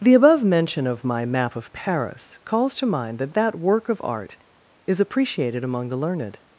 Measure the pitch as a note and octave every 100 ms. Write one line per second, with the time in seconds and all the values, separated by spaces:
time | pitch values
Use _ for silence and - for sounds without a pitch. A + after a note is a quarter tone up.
0 | G#3+ B3+ C#4+ D#4+ G#3+ E3+ E3 - C3 A#2+
1 | B2+ A#2 A#2+ B2+ B2 A#2 - - - E3
2 | A2 - - - - A3 C4 - B3+ D3+
3 | A#2 A2+ C#3 G#3 A3+ - E3+ A3 - A3
4 | - A2 F#2+ - _ _ _ _ - F#3
5 | G3+ C4 C4 - B2 A#2+ B2+ B2 B2 B2+
6 | D#3 F3+ G#2+ - _